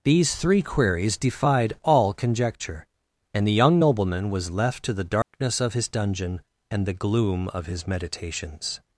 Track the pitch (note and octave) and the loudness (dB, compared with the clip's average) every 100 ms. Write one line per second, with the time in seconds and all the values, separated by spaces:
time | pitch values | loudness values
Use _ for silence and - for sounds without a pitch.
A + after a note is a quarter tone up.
0 | C#3+ E3 D#3+ - D#3+ G3+ D#3+ - G#2+ E2+ | 4 4 4 0 2 2 2 2 2 2
1 | G#2 - B2+ - C#3+ C3 A2+ - - D3 | 0 0 -2 0 2 2 0 -2 2 4
2 | G2+ - A#2+ A2+ A#2+ - - D#2+ - _ | 4 0 -2 0 -2 -4 -12 -12 -16 _
3 | _ _ _ G#2 G#2 G#2+ C3+ E3+ D#3 A2 | _ _ _ -2 2 4 6 6 4 2
4 | F#2+ F2+ G2+ G2 E2+ F2+ A#2+ - - G2 | 0 -2 -2 -4 -4 -2 -2 -2 -6 -4
5 | F2 G#2+ A#2 _ C3 - B2 A#2+ A2 A2+ | -2 -2 -2 _ -4 -2 -2 -2 -4 -2
6 | G2+ F#2 F2+ F2+ _ _ _ G#2 G2 F2+ | -2 -2 -4 -6 _ _ _ -2 -2 -2
7 | G#2 A2+ G#2+ F2+ F#2 - E2 F2+ - F#2 | 0 2 2 0 -4 -6 -6 -8 -4 -4
8 | E2+ - F2 - D#2+ D2+ - - _ | -6 -8 -8 -8 -10 -10 -10 -10 _